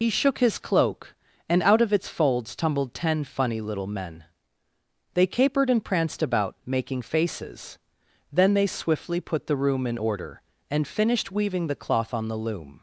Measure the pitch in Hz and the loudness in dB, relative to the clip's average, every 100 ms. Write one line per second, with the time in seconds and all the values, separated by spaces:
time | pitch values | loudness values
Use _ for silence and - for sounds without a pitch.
0 | 233 - 277 - 247 - - 185 120 92 | 0 2 0 4 2 0 2 4 4 0
1 | - _ _ _ - 175 160 220 226 208 | -16 _ _ _ 0 4 6 4 4 0
2 | - - 147 123 113 - 165 143 135 - | -2 0 2 2 -4 -4 0 0 -2 -2
3 | 165 156 143 - 123 110 107 98 98 104 | -2 0 -2 -2 0 0 -4 -4 -4 -4
4 | 87 82 - _ _ _ _ _ _ _ | -6 -10 -18 _ _ _ _ _ _ _
5 | _ 180 185 - 269 277 254 240 - 175 | _ 0 0 2 2 2 2 2 0 -2
6 | 165 - 143 113 98 - - 131 127 127 | -2 -2 0 0 0 -6 -4 -4 -2 -6
7 | - 160 165 - - 120 - - _ _ | -2 0 0 -4 -12 -12 -18 -20 _ _
8 | _ _ _ 147 196 202 202 - - 156 | _ _ _ 2 4 4 0 -2 -2 -2
9 | - 175 - 156 - 139 139 135 127 117 | -2 -6 -2 -6 -2 0 0 0 -2 -2
10 | 110 101 80 71 _ _ _ 151 147 - | -2 -2 -6 -12 _ _ _ -2 -2 0
11 | 220 240 - 196 208 180 165 143 - 120 | 0 0 -2 -4 -2 -2 -4 -4 0 -2
12 | 113 117 110 110 113 101 73 69 | 0 -4 -4 -4 -4 -6 -10 -16